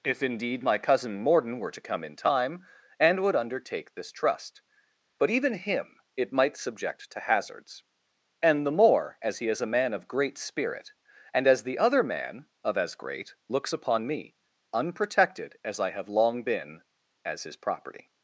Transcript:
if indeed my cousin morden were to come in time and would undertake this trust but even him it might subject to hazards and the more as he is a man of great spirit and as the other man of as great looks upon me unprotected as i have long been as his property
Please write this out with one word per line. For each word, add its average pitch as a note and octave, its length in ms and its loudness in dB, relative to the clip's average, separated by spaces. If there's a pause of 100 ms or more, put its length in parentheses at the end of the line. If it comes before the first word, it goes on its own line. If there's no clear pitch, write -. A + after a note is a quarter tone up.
if C3 200 -2
indeed B2 400 -4
my A2+ 140 4
cousin A2+ 440 0
morden B2+ 380 2
were F#2 120 -6
to - 100 -14
come F#2 220 -6
in D2+ 120 -12
time C#3+ 500 -2 (340)
and F3+ 220 4
would G3 140 2
undertake A#2 600 -6
this - 160 -12
trust - 500 -4 (560)
but D#3 140 2
even B3 240 0
him F#3 420 -4 (180)
it B2 180 -2
might C3+ 240 2
subject G2+ 540 -8
to G#2+ 100 -10
hazards - 640 -2 (580)
and D3 240 4
the C#3+ 60 2
more D#3+ 480 4
as G#2+ 200 -4
he A2+ 100 -2
is G#2+ 100 -2
a B2 60 0
man B2 260 0
of F#2 160 -8
great C3+ 300 -2
spirit - 560 -6 (400)
and C3 120 2
as C3 180 6
the B2+ 140 -6
other B3 240 4
man E2 440 -6 (180)
of G2+ 140 0
as F2 160 -2
great - 400 -10 (160)
looks C3+ 240 -2
upon A2+ 320 0
me C3 300 -8 (360)
unprotected F3+ 920 0
as G#2+ 140 -6
i F#2+ 100 0
have G2 180 -8
long A2+ 360 2
been D#2+ 380 -4 (440)
as D#2 180 -6
his D#2 140 -14
property - 520 -8 (140)